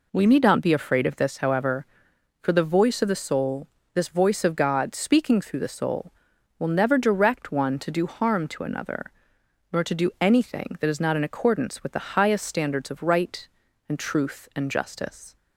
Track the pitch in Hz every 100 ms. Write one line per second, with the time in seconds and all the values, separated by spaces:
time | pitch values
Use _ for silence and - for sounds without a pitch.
0 | _ 185 202 277 240 165 165 151 - 131
1 | 139 - 139 - 135 131 131 131 - _
2 | _ _ _ _ - 175 160 180 240 -
3 | 208 190 - 139 135 135 147 _ _ 180
4 | 170 175 190 214 180 160 143 139 135 -
5 | - 302 302 220 - 139 - - 127 -
6 | - _ _ _ _ _ 165 170 226 277
7 | 240 190 208 247 - 143 135 139 - 156
8 | 170 - 226 202 151 - - - - 50
9 | 50 _ _ _ _ _ _ 170 170 170
10 | 175 _ 185 247 - - - 185 151 151
11 | 160 156 147 - 240 196 127 - - -
12 | - - 202 208 - - 147 139 - 139
13 | 160 175 180 - - _ _ _ - 151
14 | - 156 139 - - - 139 - - -
15 | - - - _ _